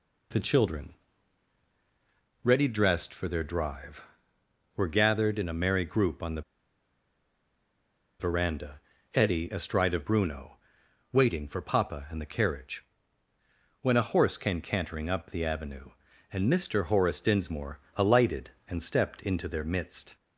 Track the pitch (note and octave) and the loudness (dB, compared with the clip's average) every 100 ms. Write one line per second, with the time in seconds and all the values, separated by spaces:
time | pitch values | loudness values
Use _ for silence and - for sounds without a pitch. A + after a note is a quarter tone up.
0 | _ _ _ A2+ - C#3+ G#2 D#2 D2 - | _ _ _ -2 2 2 2 -2 -10 -18
1 | _ _ _ _ _ _ _ _ _ _ | _ _ _ _ _ _ _ _ _ _
2 | _ _ _ _ A#2 C3 C#3+ G#2+ G2 E2+ | _ _ _ _ 2 4 4 4 4 4
3 | - - F2+ E2 D2+ E2+ D2+ C#2 C#2 D#2 | -2 -8 -4 -2 -2 -2 -2 -6 -16 -18
4 | - _ _ _ _ _ _ - F#2 G2+ | -20 _ _ _ _ _ _ -4 0 4
5 | G#2+ G#2+ G#2+ G#2 F2 E2 F2+ F#2+ E2+ A2 | 4 4 0 0 -4 0 0 0 0 0
6 | F#2+ - E2+ D#2 - _ _ _ _ _ | 0 -2 -6 -6 -8 _ _ _ _ _
7 | _ _ _ _ _ _ _ _ _ _ | _ _ _ _ _ _ _ _ _ _
8 | _ _ F2+ F2 F2 D2+ C#2+ D2 _ _ | _ _ -2 0 0 -2 -8 -14 _ _
9 | _ C3+ A2 E2+ E2+ F#2+ - G#2 F#2 E2+ | _ 2 2 2 -2 -6 -2 2 2 0
10 | D#2 G#2+ F#2 C#2+ - - _ _ _ _ | 0 0 0 -4 -14 -20 _ _ _ _
11 | _ B2+ B2+ D#2+ D2 F#2 - B2 G#2+ D2 | _ 2 2 0 -6 -8 0 0 0 -6
12 | D2 D#2+ D2+ - G2+ D2 - - _ _ | -8 -8 -6 0 0 -2 -10 -16 _ _
13 | _ _ _ _ _ _ _ _ C3 A#2+ | _ _ _ _ _ _ _ _ 2 2
14 | A2 F#3+ A2+ - G#2+ F2 - G2+ E2 D#2 | 4 4 4 2 -2 -2 -2 -2 -2 -6
15 | D#2+ F#2 - E2+ D#2+ D#2 D2 C2+ C2+ _ | -2 -4 -4 -4 -2 -4 -6 -12 -16 _
16 | _ _ _ G2 G2 F3+ - G#2+ E2 G#2 | _ _ _ -2 0 0 0 -2 2 4
17 | F2+ - A2+ G#2 F2 D2+ C#2 C#2 _ - | 2 2 2 2 0 -6 -6 -12 _ 0
18 | G2 A#2+ A#2 C#2+ - _ - E2+ - C3 | 4 4 4 -2 -10 _ -8 -8 -2 0
19 | G2+ - G2+ F2+ E2 D#2+ D2+ F#2 E2 - | -2 -4 -4 -2 -2 -6 -2 -4 -4 -12
20 | - - _ | -14 -18 _